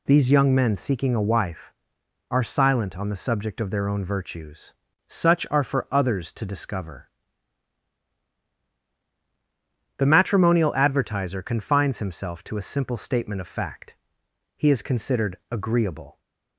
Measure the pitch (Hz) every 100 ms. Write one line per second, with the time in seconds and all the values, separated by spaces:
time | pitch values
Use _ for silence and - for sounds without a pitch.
0 | - 147 123 139 139 131 123 101 - 135
1 | 131 120 104 113 90 82 - _ _ _
2 | _ _ _ 127 120 - 135 127 101 90
3 | 101 104 - 113 107 - 101 101 101 101
4 | 92 101 - 87 78 78 - _ _ _
5 | _ - 165 175 - 147 131 135 - 113
6 | 123 98 85 - 95 95 - 95 80 65
7 | - _ _ _ _ _ _ _ _ _
8 | _ _ _ _ _ _ _ _ _ _
9 | _ _ _ _ _ _ _ _ _ -
10 | 139 160 190 196 175 170 156 131 143 135
11 | 117 104 92 95 - 117 - 143 143 127
12 | 101 - 92 85 - 107 - 143 127 120
13 | - 127 107 101 90 - 90 - - _
14 | _ _ _ _ _ _ 151 135 - 123
15 | - 123 104 - _ 117 104 120 104 80
16 | 71 _ _ _ _